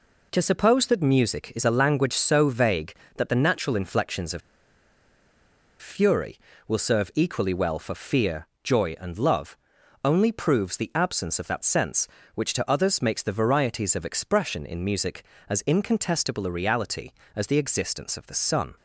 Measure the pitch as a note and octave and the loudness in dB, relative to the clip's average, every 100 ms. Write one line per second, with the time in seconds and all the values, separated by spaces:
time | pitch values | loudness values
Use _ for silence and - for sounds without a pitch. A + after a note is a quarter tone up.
0 | _ _ _ F3+ - F#3 G#3 B3+ - A3 | _ _ _ -2 0 4 4 4 4 2
1 | C#3+ C3+ A2+ D#2 - A2+ A#2+ A#2+ C#3+ C#3+ | 4 4 2 -2 -8 -2 0 2 2 2
2 | C3 - - D3+ D3 A#2+ A#2+ F2 D#2 - | 0 0 2 4 4 4 2 2 -4 -14
3 | - - B2+ B2 D3+ - - G#2+ F#2 A2+ | -20 -6 0 2 2 0 -2 -2 0 -2
4 | - - E2 E2 _ _ _ _ _ _ | -2 -6 -6 -8 _ _ _ _ _ _
5 | _ _ _ _ _ _ _ _ - - | _ _ _ _ _ _ _ _ -18 2
6 | G3+ A#2+ B1 - _ - - G#2+ - A2 | 2 4 -2 -12 _ -20 -4 -2 2 0
7 | G2+ - D#3 - F#2+ F2+ F2 D#2+ - F2+ | 2 0 0 0 -2 0 0 -2 -6 -10
8 | - C#3 G2 D#2+ - _ - A#2+ F2+ D#2 | -2 0 0 -2 -10 _ 0 2 2 -4
9 | F2+ E2+ D3 F#2 C#2+ - _ _ _ _ | -8 -2 0 0 -2 -20 _ _ _ _
10 | C#3 E3+ A3+ A3+ - B2+ F#2+ - A2+ D#3 | 2 4 2 0 2 2 2 -4 -4 -2
11 | F3+ - E2+ - F2 F2+ - E3+ F2 - | -2 -2 -4 -6 -6 -6 -2 0 0 -4
12 | - - - - A2 - - C#3+ F#3+ - | -6 -10 -12 -6 -4 -2 0 2 2 2
13 | A#2 - - G2+ A2+ C#3+ C3 - G2+ F#2 | 0 -2 -4 0 2 2 0 -2 -2 -2
14 | D#2+ - - G#3 E3+ E2 C#2+ E2+ F#2+ G2 | -4 -8 0 0 0 -6 -6 -4 -2 0
15 | F#2 - _ - - G#2 - F3 - A3+ | -2 -6 _ -20 -4 -2 2 0 2 -2
16 | - E3 - A#2 F#2 F2 F#2+ A#2 G2 - | 0 -2 -2 -4 -4 -2 0 0 -2 -8
17 | - _ - G#2+ G#2 D3 C#3 - F2+ - | -10 _ -10 -6 0 0 0 -4 -4 -6
18 | - - - - - D3+ C2+ - | -8 -10 -8 -6 -2 -2 -4 -10